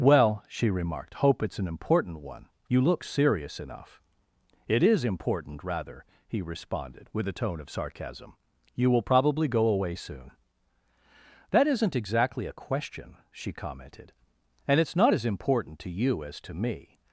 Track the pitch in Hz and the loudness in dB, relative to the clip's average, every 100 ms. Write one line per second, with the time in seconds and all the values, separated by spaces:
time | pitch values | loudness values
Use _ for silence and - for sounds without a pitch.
0 | 123 143 113 107 _ - 113 92 85 73 | 8 8 6 2 _ 0 0 2 0 -4
1 | - - 139 131 107 - 92 82 - 160 | -8 2 2 4 -2 -2 -4 -4 2 2
2 | 98 80 69 57 - _ _ 127 135 170 | 2 -10 -10 -14 -18 _ _ 2 2 0
3 | - - 143 92 73 - 69 - - - | -2 2 2 2 -4 -10 -12 -12 -16 -20
4 | _ _ _ _ _ _ - 113 185 208 | _ _ _ _ _ _ -2 4 4 4
5 | 120 92 - 92 - 73 92 85 78 - | 0 -2 -2 -2 -4 -8 -4 -4 -6 -14
6 | - _ _ 110 85 82 - 87 67 - | -18 _ _ -6 -4 -8 -6 -6 -6 -14
7 | - 104 92 - 110 82 73 - 76 - | -8 -4 -4 -4 -4 -4 -8 -6 -6 -6
8 | 69 65 - - _ _ _ - 123 123 | -10 -10 -18 -20 _ _ _ 0 2 2
9 | - 131 143 139 151 113 113 98 92 90 | 4 4 4 0 0 2 2 2 -2 -6
10 | - 71 64 _ _ _ _ _ _ _ | -10 -14 -14 _ _ _ _ _ _ _
11 | _ _ - - _ 214 294 269 202 127 | _ _ -20 -20 _ 4 4 2 0 0
12 | 98 113 123 - 87 - - 139 - - | 0 0 2 -2 -6 -8 -6 -6 -4 -12
13 | 60 - _ - 104 - 85 67 - - | -14 -18 _ -8 -8 -6 -10 -10 -16 -20
14 | - _ _ _ _ _ - 143 165 170 | -20 _ _ _ _ _ 2 2 2 4
15 | 240 117 113 101 - 127 90 78 92 87 | 4 4 0 -2 0 0 0 -10 -8 -2
16 | 131 92 73 - - 85 120 139 - _ | 0 0 -6 -12 -10 -4 -4 -4 -12 _
17 | _ | _